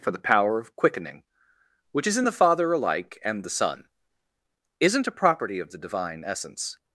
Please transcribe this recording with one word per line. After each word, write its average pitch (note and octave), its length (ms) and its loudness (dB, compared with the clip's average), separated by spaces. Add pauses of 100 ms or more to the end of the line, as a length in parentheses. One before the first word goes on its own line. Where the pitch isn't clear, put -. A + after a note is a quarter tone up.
For - 80 -2
the F2+ 100 -6
Power G#2+ 400 4
of A#2 160 -12
quickening, D#2 480 -2 (680)
which D3 160 -2
is G#3 100 0
in B3+ 80 0
the A#3+ 80 2
Father E3+ 400 2
alike F#2 540 -2
and G#2+ 180 -4
the F2 60 -10
Son, C#2+ 360 -2 (920)
isn't A#3+ 300 2
a - 20 -4
Property A#2+ 480 2
of E2 120 -8
the F2+ 60 -16
Divine E2+ 460 -6
Essence. - 540 -8 (180)